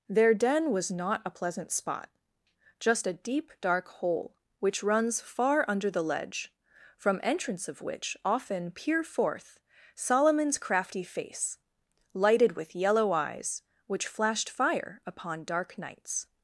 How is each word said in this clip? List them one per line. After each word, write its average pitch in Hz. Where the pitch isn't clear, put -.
Their 220
den 269
was 190
not 180
a 180
pleasant -
spot; -
just 226
a 190
deep, 262
dark 180
hole, -
which 196
runs 226
far 277
under 202
the 180
ledge, -
from 180
entrance 247
of 147
which -
often 185
peer 320
forth -
Solomon's 294
crafty 185
face, -
lighted 214
with 160
yellow 202
eyes 147
which 190
flashed 214
fire 254
upon 165
dark 170
nights. -